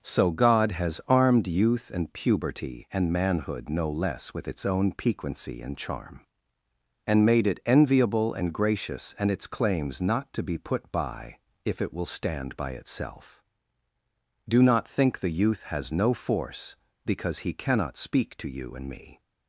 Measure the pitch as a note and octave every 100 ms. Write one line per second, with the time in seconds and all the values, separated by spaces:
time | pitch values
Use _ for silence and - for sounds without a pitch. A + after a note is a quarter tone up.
0 | - - F#2 E2 A#2+ A2+ A2 E2+ E2+ D#2+
1 | - B2+ C3 B2 F2+ E2+ A2+ A#2+ - -
2 | D#2+ - B2+ F#2+ D#2 - C#2 A#1+ - G2
3 | F2 F2 F#2+ F2+ C#2+ C2 B1 D#2+ D#2+ D2+
4 | F2+ B1+ - - D2 - G2 F#2+ G2 -
5 | A#2 - D2 C#2+ - A#1 A#1+ C#2+ - B1+
6 | G1+ - _ _ _ _ _ _ _ _
7 | - G#2+ G#2+ A#2 G#2 F2+ - C3+ C#3+ C3
8 | A#2 A2 A2+ - F2+ E2 G#2+ G#2+ - C2+
9 | - - G2+ G2 - - A2 F2+ C#2+ C2+
10 | F#2 A#2 - - E2+ E2 - B2+ _ E2+
11 | C#2 A1 A1+ - _ _ A2 - G2 E2
12 | F2 - F#2+ D2+ C2+ - C2+ B1 - -
13 | A#1 - - _ _ _ _ _ _ _
14 | _ _ _ _ - A#2+ B2+ A#2 - -
15 | C3 - F#2 D#2+ G#2 G#2+ - D2+ C2 D#2+
16 | A2+ B2 - G2+ B1+ - - - _ _
17 | - F#2+ F#2 D#2+ F#2 D#2+ - B2 D2+ -
18 | - C3+ - - D2 C2 B1 B1+ C2+ G1+
19 | - - _ _